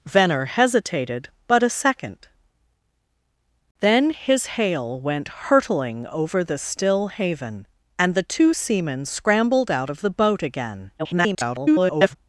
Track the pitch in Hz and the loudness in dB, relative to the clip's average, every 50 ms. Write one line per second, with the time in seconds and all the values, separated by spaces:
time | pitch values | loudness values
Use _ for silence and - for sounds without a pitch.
0 | _ - - 196 190 175 156 131 135 131 - - 247 254 240 226 - - - 147 | _ 2 4 4 4 4 2 -2 -4 -4 2 2 2 4 4 0 0 0 -4 -4
1 | 127 123 120 123 143 - _ _ _ - 240 240 240 240 - - - 277 262 - | -4 -4 -6 -8 -10 -14 _ _ _ 0 2 2 2 0 -2 0 0 0 -2 -2
2 | - 107 92 _ - _ _ _ _ _ _ _ _ _ _ _ _ _ _ _ | -10 -14 -14 _ -20 _ _ _ _ _ _ _ _ _ _ _ _ _ _ _
3 | _ _ _ _ _ _ _ _ _ _ _ _ _ _ _ _ - 208 220 254 | _ _ _ _ _ _ _ _ _ _ _ _ _ _ _ _ 2 4 4 6
4 | 285 311 311 - - - 269 262 - - - - 220 190 175 143 123 117 127 131 | 4 2 0 -2 0 2 2 2 0 -6 -4 -2 -2 0 0 -2 -4 -6 -8 -4
5 | 131 147 147 147 143 - - - - - 277 269 - - 214 147 131 120 113 117 | -4 -4 -2 -4 -6 -8 -12 -14 0 4 4 4 4 2 -2 0 0 -2 -6 -8
6 | 117 - - 160 156 160 - 185 175 165 151 139 - - - - 196 196 196 196 | -10 -8 -4 -4 -4 -2 -2 -2 -2 -2 -4 -6 -6 -8 -6 -2 0 2 2 2
7 | 208 196 - - 196 180 165 143 131 113 107 101 98 _ _ _ _ _ _ - | 0 -4 -4 -4 -4 -4 -4 -4 -8 -10 -10 -12 -16 _ _ _ _ _ _ 0
8 | 180 180 175 190 180 - - - 320 320 330 - - - 220 190 170 151 131 135 | 0 2 2 0 -2 -4 0 2 4 4 4 0 -2 -2 -2 -2 -2 -4 -6 -6
9 | 139 - - - _ 214 208 220 233 240 262 262 254 220 165 127 131 139 143 - | -8 -10 -10 -4 _ 2 2 2 2 2 2 2 2 0 -2 -2 -2 -4 -6 -4
10 | - 202 180 - 214 214 208 185 175 135 - 139 120 113 104 95 95 98 _ - | -4 -4 0 2 2 2 2 0 -4 -6 -4 -6 -6 -6 -8 -12 -14 -16 _ -10
11 | 160 - 170 175 175 165 185 - 120 120 123 123 139 214 302 311 185 185 156 156 | -8 -4 0 0 0 0 0 -2 -4 -4 -4 -2 2 2 4 4 4 2 4 2
12 | - 285 - _ _ | 2 2 0 _ _